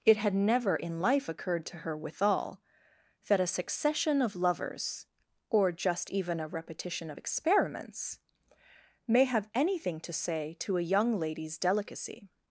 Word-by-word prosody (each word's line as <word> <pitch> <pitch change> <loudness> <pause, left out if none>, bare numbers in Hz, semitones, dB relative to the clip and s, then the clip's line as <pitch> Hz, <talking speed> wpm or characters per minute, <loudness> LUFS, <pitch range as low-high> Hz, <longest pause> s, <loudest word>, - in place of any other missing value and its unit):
It 220 -1 +9
had 205 -1 +1
never 205 0 +3
in 165 +1 -4
life 265 +5 +3
occurred 170 0 -3
to - - -8
her 160 -1 -4
withal 200 +6 0 0.7
that 200 -2 +4
a 180 - +2
succession 295 - +1
of 225 -6 0
lovers, 180 0 -1 0.4
or 200 -5 +4
just 175 +1 -1
even 175 -4 -1
a 155 - -3
repetition 165 +1 -6
of 145 - -10
experiments, 375 +6 0 0.9
may 245 +3 +7
have 220 -5 0
anything 275 - 0
to 170 - -8
say 160 -1 -2
to 190 -3 -1
a 175 - +1
young 205 +5 +2
lady's 160 0 -4
delicacy. 200 +2 -2
185 Hz, 150 wpm, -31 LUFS, 165-220 Hz, 0.9 s, It